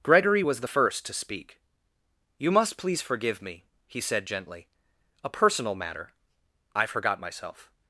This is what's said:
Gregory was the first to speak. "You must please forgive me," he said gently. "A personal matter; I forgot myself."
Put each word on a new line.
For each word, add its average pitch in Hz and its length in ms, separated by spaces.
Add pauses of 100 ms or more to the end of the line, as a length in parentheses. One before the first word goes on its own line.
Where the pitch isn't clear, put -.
Gregory 196 380
was 143 220
the 123 60
first 123 400
to 101 80
speak. - 460 (760)
"You 156 140
must 214 260
please 185 240
forgive 110 400
me," 90 240 (220)
he - 120
said 104 280
gently. 90 420 (560)
"A 143 60
personal 131 440
matter; 82 380 (640)
I 107 120
forgot 104 320
myself." - 520 (200)